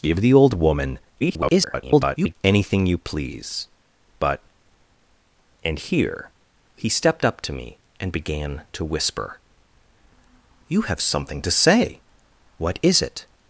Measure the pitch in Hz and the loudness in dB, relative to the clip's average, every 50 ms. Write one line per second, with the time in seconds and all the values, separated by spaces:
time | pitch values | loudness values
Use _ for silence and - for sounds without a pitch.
0 | - 76 82 92 104 123 131 135 139 135 110 85 80 78 76 71 69 67 127 - | 0 0 0 2 4 6 8 8 8 8 4 4 2 2 2 2 -2 -4 -6 -10
1 | _ _ _ _ - 175 - 156 - - 165 190 170 - - 127 - 127 - 147 | _ _ _ _ -4 -4 -2 -2 0 2 2 2 2 0 -6 -8 0 2 2 4
2 | 135 - 67 - 98 90 - _ - 98 101 104 98 - 101 98 92 90 90 85 | 4 2 -2 -2 -4 -6 -6 _ 2 4 4 4 2 2 0 2 2 2 0 0
3 | _ - - 78 71 62 - - - - - - - _ _ _ _ _ _ _ | _ -6 -6 -6 -6 -6 -8 -12 -12 -10 -10 -12 -12 _ _ _ _ _ _ _
4 | _ _ _ _ - 143 139 - _ _ _ _ _ _ _ _ _ _ _ _ | _ _ _ _ -2 -2 -2 -2 _ _ _ _ _ _ _ _ _ _ _ _
5 | _ _ _ _ _ _ _ _ _ _ _ _ - 80 80 - - - 185 156 | _ _ _ _ _ _ _ _ _ _ _ _ -6 -6 -4 -4 -6 -2 0 0
6 | 95 - - - - - _ _ _ _ _ _ _ _ _ - - 113 - - | 0 0 -4 -10 -14 -18 _ _ _ _ _ _ _ _ _ -8 -6 -4 -4 0
7 | - 165 156 - - 120 - - - - 71 65 62 58 - _ _ _ _ _ | 0 0 0 2 -2 -2 -2 -4 -10 -8 -8 -10 -10 -12 -16 _ _ _ _ _
8 | 95 95 85 82 78 - 76 73 73 73 71 73 - _ - - 87 78 78 76 | -8 -6 -6 -6 -4 -4 -6 -4 -4 -6 -8 -10 -12 _ -8 -8 -6 -4 -4 -2
9 | - - - - 52 50 - _ _ _ _ _ _ _ _ _ _ _ _ _ | -4 -4 -4 -6 -10 -10 -12 _ _ _ _ _ _ _ _ _ _ _ _ _
10 | _ _ _ _ _ _ _ _ _ _ _ _ _ _ 156 208 220 - 87 - | _ _ _ _ _ _ _ _ _ _ _ _ _ _ -2 -2 0 -2 -4 -2
11 | - - - 73 69 - 73 73 - 90 - - - 151 196 247 - - - - | -2 -2 -2 -2 -4 -6 -10 -6 -2 0 2 2 4 4 4 2 2 0 -6 -14
12 | _ _ _ _ _ _ _ _ _ _ _ _ 82 85 92 - - 175 185 - | _ _ _ _ _ _ _ _ _ _ _ _ -4 -4 -2 0 0 2 2 2
13 | - 65 _ - - _ _ _ _ | -2 -2 _ -16 -18 _ _ _ _